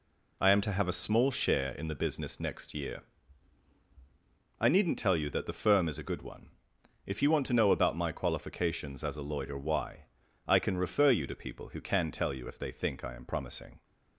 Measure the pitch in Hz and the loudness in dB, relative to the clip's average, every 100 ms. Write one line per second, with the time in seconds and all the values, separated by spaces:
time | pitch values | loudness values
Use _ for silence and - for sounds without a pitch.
0 | _ _ _ _ 95 101 104 95 90 - | _ _ _ _ 4 4 2 0 0 0
1 | - 113 135 - - 73 67 58 80 73 | 2 2 2 0 2 2 0 -4 -6 -2
2 | 82 - 73 - 80 - - 76 67 - | -2 -2 -6 -4 -6 -6 -10 -6 -6 -8
3 | _ _ _ - _ _ _ _ _ - | _ _ _ -20 _ _ _ _ _ -20
4 | - _ _ _ _ _ 117 175 175 127 | -20 _ _ _ _ _ 2 2 2 0
5 | 104 85 73 73 - - 107 101 82 73 | 2 2 0 -2 -4 -2 4 4 2 -4
6 | 73 82 65 50 - _ _ _ _ _ | -6 -6 -6 -12 -18 _ _ _ _ _
7 | - 101 143 156 131 120 104 87 90 82 | -8 0 2 2 4 4 6 6 4 2
8 | 85 - 90 80 78 - 87 78 73 67 | -4 0 0 0 -4 -2 -2 0 -8 -4
9 | 73 71 71 73 67 71 71 76 55 50 | -4 -4 -4 -4 -4 -4 0 0 -2 -12
10 | - _ _ _ - 95 - 92 90 - | -20 _ _ _ 2 2 2 0 0 4
11 | 143 104 67 - 65 58 53 82 - 98 | 4 4 0 -6 -8 -8 -10 -8 -2 0
12 | 80 - 80 67 60 - 69 - 85 67 | 0 -2 -2 -2 -8 -6 -8 -4 -4 -4
13 | 64 60 62 76 64 - 50 - _ _ | -8 -10 -6 -4 -4 -8 -8 -16 _ _
14 | _ | _